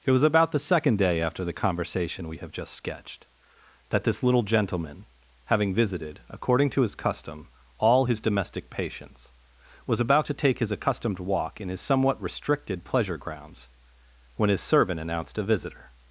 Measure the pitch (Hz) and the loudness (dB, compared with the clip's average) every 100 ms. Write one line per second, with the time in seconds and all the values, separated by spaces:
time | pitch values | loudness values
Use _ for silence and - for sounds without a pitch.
0 | - 131 151 160 165 143 - 170 147 104 | 4 4 6 4 4 0 2 4 4 4
1 | 92 85 82 - 87 82 101 87 85 95 | 4 4 0 -2 -4 0 0 0 -2 -2
2 | 85 - 80 80 80 85 80 - - 78 | -4 -4 -8 -8 -10 -10 -8 -8 -8 -10
3 | - - - _ _ _ - _ _ 104 | -14 -20 -20 _ _ _ -20 _ _ 0
4 | 117 104 123 123 101 110 101 90 76 76 | 0 2 2 2 2 2 2 -2 -6 -10
5 | - _ _ _ - 107 101 95 110 90 | -20 _ _ _ -2 0 2 2 0 -2
6 | 78 76 - - - 123 143 143 113 - | -8 -12 -16 -6 0 2 2 2 0 0
7 | 107 98 - 78 76 - - _ 110 127 | -4 -4 -10 -12 -16 -20 -20 _ 4 6
8 | 123 113 113 101 90 92 - - 85 - | 4 0 2 0 -2 -6 -8 -6 -6 -8
9 | - - - _ _ _ - - - 113 | -16 -18 -20 _ _ _ -20 -14 -2 0
10 | 120 147 - 147 139 123 104 101 - 123 | 4 2 2 0 0 0 -2 0 -2 -2
11 | 113 92 92 92 80 - 95 92 - 135 | -4 -4 -2 -2 -2 -6 -8 -6 0 2
12 | 135 120 95 - - 143 - 90 - 131 | 2 0 -6 -6 -2 -2 -2 -8 0 0
13 | 98 80 - 78 76 - - _ _ _ | 0 -4 -8 -12 -14 -20 -20 _ _ _
14 | _ _ _ - 104 98 - 151 98 82 | _ _ _ -2 2 2 2 2 2 -2
15 | 80 85 82 - 101 101 82 - - - | -4 -4 -4 -6 0 0 -2 -12 -20 -20
16 | _ | _